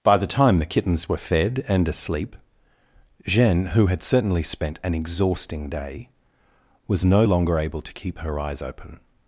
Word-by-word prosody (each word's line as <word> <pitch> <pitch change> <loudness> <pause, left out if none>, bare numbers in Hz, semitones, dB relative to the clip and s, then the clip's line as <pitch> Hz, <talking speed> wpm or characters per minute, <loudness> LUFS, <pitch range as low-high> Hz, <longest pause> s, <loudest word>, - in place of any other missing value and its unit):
By 100 - +7
the 100 - -3
time 135 -8 +4
the 80 - 0
kittens 85 -1 -1
were - - -1
fed 105 +11 -1
and 95 -4 +2
asleep, 80 - -2 0.9
Jeanne, 95 -4 +3
who 105 +2 +3
had 95 0 -2
certainly 105 -10 +1
spent 80 0 -4
an 90 -2 -2
exhausting 85 -2 -2
day, 70 -1 -9 0.8
was - - +1
no 100 +4 +6
longer 90 -6 +2
able 80 0 -4
to - - -13
keep 90 -1 -10
her 75 -2 -5
eyes 70 -2 -6
open. - - -13
90 Hz, 170 wpm, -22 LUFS, 80-100 Hz, 0.9 s, By